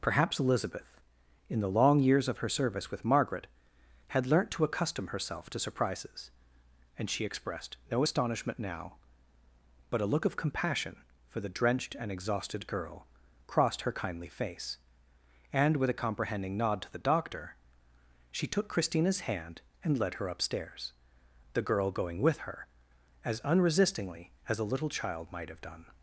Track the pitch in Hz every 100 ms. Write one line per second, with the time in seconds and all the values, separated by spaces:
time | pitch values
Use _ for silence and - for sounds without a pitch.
0 | - 101 160 - 131 123 - - - -
1 | - _ _ _ _ 113 101 101 135 147
2 | 131 135 131 113 113 - 131 101 - 98
3 | 110 139 123 90 - - _ _ - -
4 | - 135 127 160 226 - 151 - 165 -
5 | 95 98 - 85 - 113 - - 107 92
6 | - - - - - - - - - -
7 | 110 - 107 - - 82 - - - 120
8 | 147 - 123 113 - - 101 85 85 -
9 | _ _ _ _ _ _ _ _ _ 117
10 | 101 151 - - 156 - 170 - 92 90
11 | - _ _ 117 98 90 120 127 - -
12 | 110 92 101 101 - 104 - 101 80 82
13 | - _ _ _ - - 127 - 127 -
14 | 98 85 85 - 104 87 - - _ _
15 | _ _ _ _ _ 135 147 147 131 120
16 | 117 107 104 107 95 101 113 101 - -
17 | 131 160 - 82 78 - - _ _ _
18 | _ _ _ - - - 208 - - 160
19 | 175 185 - 95 82 85 _ _ 165 135
20 | 95 - 95 87 - 107 82 - - _
21 | _ - - - - - 110 104 98 95
22 | 90 87 143 147 - - - _ _ _
23 | _ _ 131 110 - 180 175 156 190 -
24 | 95 85 87 - - 107 107 131 151 -
25 | 101 82 80 87 80 80 82 82 82 -